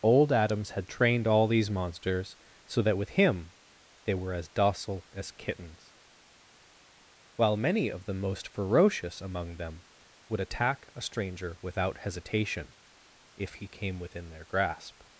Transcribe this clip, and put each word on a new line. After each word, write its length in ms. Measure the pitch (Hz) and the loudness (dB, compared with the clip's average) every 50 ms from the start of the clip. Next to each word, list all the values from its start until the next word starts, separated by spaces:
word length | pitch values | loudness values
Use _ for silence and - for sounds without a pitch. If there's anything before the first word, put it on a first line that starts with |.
| - | 6
Old 280 | 113 120 135 151 143 | 6 8 8 6 6
Adams 400 | 139 113 107 107 110 104 104 - | 4 4 4 2 2 -2 -2 -4
had 160 | - 101 95 | -6 -8 -8
trained 400 | - - - 127 120 120 120 110 | -8 0 2 4 4 4 4 4
all 200 | 113 107 110 110 | 4 6 6 6
these 220 | 110 117 113 107 101 | 6 4 4 4 2
monsters 680 | 104 92 90 90 85 - - 95 92 92 92 - - - - - - - - | 0 -2 -2 -4 -6 -4 -2 -2 0 0 -2 -6 -12 -20 -20 -20 -20 -20 -16
so 160 | - - 123 | -2 -2 2
that 160 | 104 110 98 | 2 4 2
with 120 | 98 101 - | 2 -2 -2
him 440 | - - 202 170 101 87 80 82 - _ _ - - - - _ - - - | 2 4 4 4 4 0 -6 -12 -16 _ _ -20 -20 -20 -20 _ -20 -6 -2
they 100 | - 98 | -2 -2
were 180 | 90 92 92 90 | 0 -2 -4 -4
as 140 | 87 82 | -4 -6
docile 600 | - - 113 101 101 98 - - - 98 92 - - | -4 0 4 4 4 2 0 -6 -6 -6 -8 -8 -12
as 200 | - 98 95 - | -12 -10 -10 -10
kittens, 640 | - - - - - - 90 80 82 - - - - - - _ - _ _ _ _ - - - - - - - - - - - _ _ - - - _ - - _ | -12 -8 -8 -8 -6 -6 -10 -16 -16 -20 -20 -20 -20 -20 -20 _ -20 _ _ _ _ -20 -20 -20 -20 -20 -20 -20 -20 -20 -20 -20 _ _ -20 -20 -20 _ -20 -14 _
while 200 | - 117 107 107 | 2 2 2 2
many 320 | 104 113 151 196 226 147 | 0 0 0 0 0 0
of 180 | 104 - 90 92 | -2 -4 -6 -6
the 100 | - 95 | -6 -4
most 320 | 95 98 95 98 - - | -2 -2 -4 -4 -4 -8
ferocious 760 | - - - 101 92 107 143 190 214 - - - 87 - - | -10 -6 -6 -2 2 6 6 6 6 4 0 -8 -8 -10 -10
among 360 | 95 95 90 90 85 85 85 | -10 -8 -6 -6 -6 -8 -8
them 280 | 82 85 80 80 85 - - - - - - - _ - | -8 -10 -10 -10 -14 -18 -20 -20 -20 -20 -20 -20 _ -8
would 140 | - 110 98 | -6 -4 -4
attack 480 | 95 - - - 120 127 139 - - - - | -4 -6 -2 -2 0 0 0 -4 -10 -18 -14
a 60 | 120 | -10
stranger 580 | - - - - 98 95 90 90 92 85 85 - | -10 -6 -6 -6 -6 -6 -6 -8 -8 -8 -8 -8
without 380 | - 92 - - 92 92 - - | -10 -6 -2 0 -2 -2 -2 -4
hesitation, 760 | - 104 87 104 - - - 107 107 - - 87 76 - - _ _ - _ - _ - _ _ - - - | -8 -8 -8 -8 -8 -2 -2 -2 0 -2 -4 -8 -10 -12 -16 _ _ -20 _ -20 _ -20 _ _ -20 -20 -10
if 180 | - 101 - - | -10 -10 -10 -8
he 140 | - 104 - | -14 -14 -14
came 300 | - - 101 98 92 90 | -10 -8 -6 -6 -6 -6
within 320 | 87 - - 87 87 82 | -10 -10 -12 -14 -14 -14
their 140 | 80 80 82 | -16 -18 -12
grasp. 580 | - - 95 98 87 80 - - - - - - - - | -4 0 0 0 0 -2 -8 -12 -20 -20 -20 -20 -20 -20